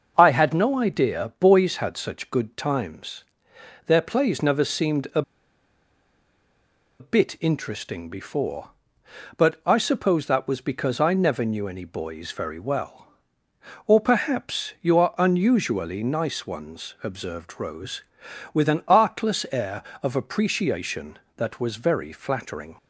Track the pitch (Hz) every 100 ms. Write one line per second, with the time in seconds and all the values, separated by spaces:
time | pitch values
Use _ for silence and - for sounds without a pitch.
0 | _ - 175 131 156 160 233 269 226 -
1 | 127 82 110 _ 185 190 185 - 101 -
2 | - 95 - 127 110 - 147 139 90 80
3 | - - _ _ _ - - - - 160
4 | 165 240 277 135 147 139 143 - 151 147
5 | 131 160 147 _ _ _ _ _ _ _
6 | _ _ _ _ _ _ _ _ _ _
7 | 131 226 - - 160 147 - 104 - 90
8 | 85 95 - 151 104 71 - _ _ _
9 | _ - - - 160 - - 220 - 285
10 | 202 165 - 135 - 131 - 131 139 -
11 | 156 190 175 123 113 107 101 92 87 87
12 | 80 80 87 - 82 78 110 139 - -
13 | - _ _ _ _ _ - - - 214
14 | 220 226 - 262 - - - - 170 170
15 | 175 - 185 180 208 240 - 101 85 95
16 | 120 156 156 - - 82 76 82 - -
17 | 110 92 92 85 80 - 92 80 92 -
18 | _ _ - - - 151 151 151 - 196
19 | 214 - 220 - - 127 98 104 - -
20 | 135 127 - - 214 - 165 87 - -
21 | 76 - _ - 113 - 120 107 165 135
22 | 76 - - 127 - 76 78 -